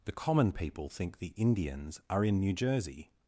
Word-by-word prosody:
The - - -5
common 150 -10 +3
people 80 -6 -7
think 90 0 -7
the 90 - -9
Indians 80 - 0
are 100 +2 +2
in 100 -2 +3
New 95 0 +2
Jersey." 95 - -2
95 Hz, 185 wpm, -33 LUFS, 80-115 Hz, -, common